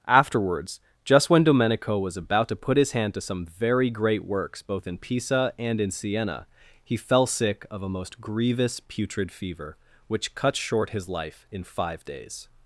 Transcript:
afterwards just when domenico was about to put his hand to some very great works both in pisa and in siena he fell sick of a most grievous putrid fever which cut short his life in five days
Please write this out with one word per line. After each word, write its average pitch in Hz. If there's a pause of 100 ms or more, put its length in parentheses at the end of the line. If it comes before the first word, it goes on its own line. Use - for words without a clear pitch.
afterwards 101 (240)
just 139
when 165
domenico 113
was 92
about 101
to 110
put 127
his 143
hand 107
to 95
some 90
very 117
great 107
works 92
both 98
in 90
pisa 123
and 117
in 101
siena 101 (360)
he 117
fell 127
sick 104
of 98
a 98
most 92
grievous 120
putrid -
fever 80 (300)
which -
cut 139
short 107
his 92
life 80
in 92
five 82
days - (160)